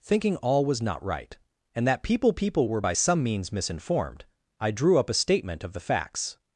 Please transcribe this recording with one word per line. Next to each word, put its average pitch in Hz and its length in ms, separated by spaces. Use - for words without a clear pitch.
Thinking 208 340
all 139 280
was 135 160
not 95 220
right, 82 340
and 120 120
that 131 160
people 226 300
people 170 340
were 110 140
by 92 160
some 170 300
means 104 280
misinformed, 90 760
I 110 100
drew 143 280
up 120 100
a 113 60
statement 95 500
of 90 80
the 87 80
facts. - 560